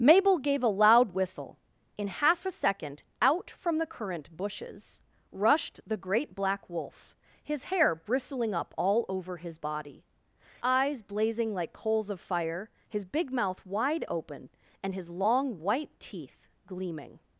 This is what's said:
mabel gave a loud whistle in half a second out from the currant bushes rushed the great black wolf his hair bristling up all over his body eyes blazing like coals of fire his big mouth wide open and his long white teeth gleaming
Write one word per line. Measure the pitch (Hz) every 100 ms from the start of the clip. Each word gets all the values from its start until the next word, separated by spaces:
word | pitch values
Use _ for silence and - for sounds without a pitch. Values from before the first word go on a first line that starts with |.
mabel | 233 370 392 359
gave | 262 277
a | 233 196
loud | 208 240 233
whistle | 180 185 - 139 - _ _ _
in | - 202
half | - 294 349 381
a |
second | - - 196 147 147 _ _
out | 247 339 -
from | - 349 311
the |
currant | 320 - 208 175 143
bushes | 160 202 - - 208 - - _ _ _
rushed | 190 208 302 - -
the | - 202
great | 180 202 -
black | - 196 196 -
wolf | 170 135 - - _ _ _
his | - 294
hair | - 381 247
bristling | 160 - 254 - 262 226
up | 185 - -
all | 180 220 -
over | 190 175 170
his | 170 160
body | 147 151 151 117 _ _ _ _ - -
eyes | 247 262 277 269
blazing | - 202 220 220 226
like | 196 170
coals | - 220 220 202
of | 190
fire | - 175 165 170 208 _ _
his | 208
big | 185 302 277
mouth | 254 196 185
wide | 180 196 269 320 -
open | 170 - 139 131 _ _ _
and | 196
his | 190 170
long | 175 196 254 277 180
white | 165 262 302 _
teeth | - 185 139 - _ _ -
gleaming | 185 185 156 131 165 _